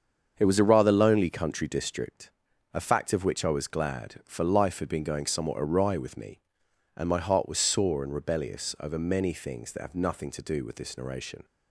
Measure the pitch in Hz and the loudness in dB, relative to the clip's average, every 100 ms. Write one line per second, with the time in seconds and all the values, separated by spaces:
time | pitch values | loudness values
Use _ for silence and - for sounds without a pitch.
0 | _ _ _ _ 98 98 101 110 104 101 | _ _ _ _ 4 6 8 8 8 6
1 | 110 107 87 - 80 - 76 69 - - | 6 6 2 0 -4 -4 -4 -4 -4 -6
2 | 60 _ - _ _ _ _ 80 - 117 | -8 _ -20 _ _ _ _ -8 0 0
3 | - 98 92 - 85 73 - 78 76 64 | 2 0 0 0 0 0 -2 -4 -4 -4
4 | 53 - _ - 87 101 98 - 76 80 | -12 -18 _ -4 2 4 2 0 -4 -4
5 | 76 73 71 - 80 - 76 87 101 90 | -2 -4 -4 -4 -4 -2 0 2 2 -2
6 | 62 58 50 - _ _ _ _ _ - | -6 -10 -14 -16 _ _ _ _ _ -6
7 | 85 87 87 95 - 90 - - 95 73 | -2 0 2 0 0 -2 0 2 0 0
8 | 69 73 - 80 73 - - - 76 80 | -4 -6 -2 -4 -4 -8 -10 -8 -6 -4
9 | 85 95 92 80 71 60 58 - - 87 | -2 0 -2 -4 -8 -10 -10 -12 -8 -2
10 | 90 - 73 - 67 76 58 - - - | -2 -2 -10 -10 -6 -4 -4 -10 -12 -10
11 | 64 65 - - - _ _ | -8 -8 -10 -14 -20 _ _